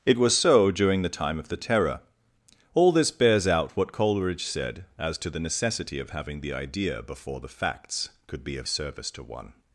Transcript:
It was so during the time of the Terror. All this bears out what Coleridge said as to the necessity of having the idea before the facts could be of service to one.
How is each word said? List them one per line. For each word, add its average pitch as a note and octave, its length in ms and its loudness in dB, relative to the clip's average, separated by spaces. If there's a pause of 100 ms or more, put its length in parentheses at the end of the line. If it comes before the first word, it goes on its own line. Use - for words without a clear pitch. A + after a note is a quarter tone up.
It B2 140 4
was A#2+ 180 4
so A2+ 360 6
during F#2+ 320 2
the F2 120 -4
time D#2 220 -4
of D#2 120 -10
the F2 120 -8
Terror. F2+ 380 0 (720)
All F3+ 180 6
this D#3+ 200 2
bears G#2+ 360 4
out D#2+ 300 2
what F#2+ 140 -2
Coleridge G2 540 0
said C2 400 -6 (120)
as D#2+ 220 -4
to - 100 -6
the D#2+ 100 -6
necessity E2 600 -4
of C2 100 -8
having D2 320 -10
the C#2+ 120 -6
idea C#2 500 -4
before C2+ 360 -10
the B1+ 80 -12
facts - 640 -6 (160)
could C#2 180 -12
be C#2 140 -8
of B1+ 100 -10
service - 480 -8
to C#2 100 -16
one. A1+ 320 -16 (200)